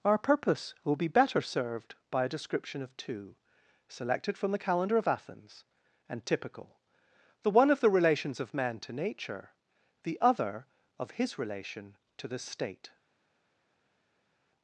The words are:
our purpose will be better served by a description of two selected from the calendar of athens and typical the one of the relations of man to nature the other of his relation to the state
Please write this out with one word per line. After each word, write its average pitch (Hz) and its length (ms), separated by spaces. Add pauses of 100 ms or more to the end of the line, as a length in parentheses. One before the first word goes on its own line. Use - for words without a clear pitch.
our 208 140
purpose - 560 (100)
will 147 120
be 160 120
better 233 340
served 117 520 (160)
by 127 160
a 123 40
description 151 520
of 131 160
two 101 380 (520)
selected - 500
from 196 140
the 202 60
calendar 196 400
of 214 100
athens 107 560 (460)
and 120 160
typical - 520 (680)
the 214 80
one 247 180
of 277 120
the 233 80
relations 165 500
of 131 140
man 123 260
to - 140
nature 127 580 (520)
the 165 160
other 123 460 (320)
of 127 140
his - 260
relation 101 580 (220)
to - 100
the 120 120
state - 520 (1700)